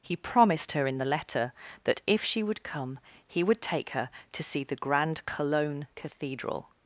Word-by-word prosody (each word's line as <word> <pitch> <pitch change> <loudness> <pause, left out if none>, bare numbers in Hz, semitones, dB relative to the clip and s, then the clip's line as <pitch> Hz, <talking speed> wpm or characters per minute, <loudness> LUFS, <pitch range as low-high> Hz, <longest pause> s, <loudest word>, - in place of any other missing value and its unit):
"He 175 - -3
promised 220 -4 +5
her 140 -2 +1
in 130 0 -1
the 130 - -1
letter 135 -4 -1 0.3
that - - +2
if 210 +2 +5
she 225 - +4
would 215 0 -2
come, 135 -2 -7 0.3
he 175 - 0
would 225 +5 +3
take - - -2
her - - -2 0.2
to - - -4
see 145 - -1
the 140 - -5
grand 145 +4 +1
Cologne 150 0 -1
cathedral. 145 -4 -7
150 Hz, 185 wpm, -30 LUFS, 135-175 Hz, 0.3 s, promised